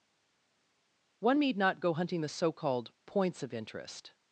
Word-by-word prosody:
One 260 +5 +5
need 275 -3 +3
not 190 -2 +3
go 175 -2 +2
hunting 175 0 -2
the 150 - -2
so 165 +3 0
called 130 -7 -3
"points 185 -6 -1
of 130 -4 -7
interest." 110 -2 -10
170 Hz, 155 wpm, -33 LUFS, 140-190 Hz, -, One